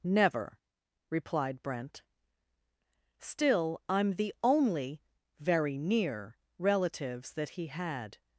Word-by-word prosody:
"Never!" 195 +1 +3 0.5
replied 150 -5 -2
Brent. 135 0 -7 1.2
"Still 180 - +1
I'm 200 +1 +3
the 210 +2 -2
only 185 - +3 0.4
very 150 -3 +2
near 140 - -1 0.2
relatives 170 -10 0
that 150 -2 -3
he 175 -3 -6
had." 145 - -6
165 Hz, 95 wpm, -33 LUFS, 140-195 Hz, 1.2 s, Never